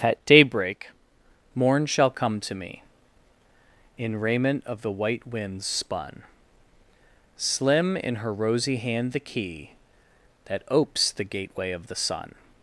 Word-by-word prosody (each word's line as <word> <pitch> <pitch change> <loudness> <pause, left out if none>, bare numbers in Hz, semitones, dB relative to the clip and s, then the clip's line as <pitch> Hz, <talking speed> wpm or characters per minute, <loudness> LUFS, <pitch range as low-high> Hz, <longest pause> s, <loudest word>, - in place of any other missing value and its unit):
At 115 -1 +1
daybreak 135 -10 +7 0.6
Morn 135 +4 +3
shall 140 -2 +4
come 115 -4 -3
to 100 - -6
me 90 -3 -13 1.1
In 115 -3 -5
raiment 120 +6 0
of 120 -3 -9
the 110 - -4
white 105 +5 -3
winds 100 -5 -8
spun; - - -4 1.1
Slim 160 +8 +2
in 125 -2 -4
her 110 0 -5
rosy 120 +5 0
hand 120 +1 -3
the 145 - -3
key 90 - -8 0.7
That - - -6
opes - - +3
the 105 - -6
gateway 95 -1 -7
of 90 -2 -9
the - - -11
sun. - - -3
115 Hz, 135 wpm, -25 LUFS, 105-130 Hz, 1.1 s, daybreak